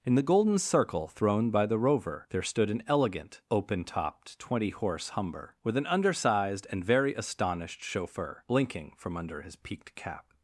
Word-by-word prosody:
In 125 -1 +4
the 140 - +5
golden 200 +6 +5
circle 180 - +2
thrown 105 +7 +1
by 105 0 +4
the 110 +1 +1
rover 130 +2 +1
there 95 - -1
stood 105 +2 +1
an 115 - -2
elegant, 140 -9 0
open 90 - 0
topped, - - -6
twenty 110 -5 -1
horse - - -4
Humber, - - -7
with 115 +2 -1
an 140 +1 +1
undersized 140 - +2
and 95 - -4
very 135 +8 +4
astonished 90 -6 -4
chauffeur - - -6
blinking 125 - 0
from 85 -1 -7
under 85 -1 -8
his - - -16
peaked - - -13
cap. - - -11
115 Hz, 175 wpm, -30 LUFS, 100-140 Hz, -, the